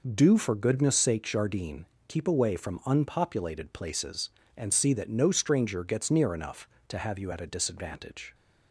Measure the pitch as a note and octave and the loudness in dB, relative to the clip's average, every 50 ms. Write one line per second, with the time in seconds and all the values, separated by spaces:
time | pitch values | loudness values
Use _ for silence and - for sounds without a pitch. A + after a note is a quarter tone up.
0 | - B2+ A2 G2+ C#3 F3 A3 G#3+ - - A2 G2+ G#2+ A#2+ C3 C3 C#3+ C#3 C3 - | -6 -6 4 6 8 8 8 6 4 0 -2 2 2 2 2 4 2 2 4 2
1 | - C3 A#2 A2 - - - G#2+ G#2+ G#2 G#2 G2 F2+ D#2+ D2 C2+ E2 _ _ _ | 2 2 2 0 -2 -2 -2 -2 -2 0 -2 -4 -6 -6 -8 -10 -14 _ _ _
2 | _ - - D#3+ D#3 F#3+ E3+ C3+ A#2+ A2 F#2 E2+ - - F2 E2+ - C3 C#3 D3 | _ -6 -6 -2 0 0 2 2 2 2 0 -2 -6 -8 -8 -6 -2 2 2 2
3 | D3 - - E3+ F3 - - G#2+ F2 E2 D#2 D2 D2+ - - - F#2 D#2+ D#2 - | 2 2 0 -2 -2 0 -2 -4 -4 -4 -6 -8 -10 -12 -10 -10 -8 -6 -6 -6
4 | - C#2+ - - - - _ _ _ _ _ - A#2+ G2+ - - - C#3+ C3+ G#2+ | -6 -6 -8 -8 -10 -10 _ _ _ _ _ -10 -4 0 0 2 4 2 2 2
5 | - - A2 A2+ C3+ F3+ F#3 - - - D3+ C3+ A#2+ G#2 F#2+ F2+ F2 F2 A2 A2 | -2 -2 2 2 4 4 4 0 2 2 2 2 2 0 -2 -6 -4 -4 -4 -4
6 | - - D3+ D#3+ D3 G2+ E2+ D#2+ D#2+ C#2+ - - - _ _ _ _ _ - F#2+ | 0 2 2 4 4 2 0 -4 -6 -8 -10 -12 -18 _ _ _ _ _ -8 -6
7 | - A2 G2+ F#2+ G2 F#2 F#2 - F2 D2+ - F2 - - F2 F2 F2+ E2 D#2+ - | -4 -4 -6 -4 -6 -8 -6 -8 -8 -8 -6 -4 -4 -4 -4 -8 -10 -10 -10 -12
8 | - - - - - - _ _ _ _ _ _ _ _ | -14 -16 -16 -16 -16 -16 _ _ _ _ _ _ _ _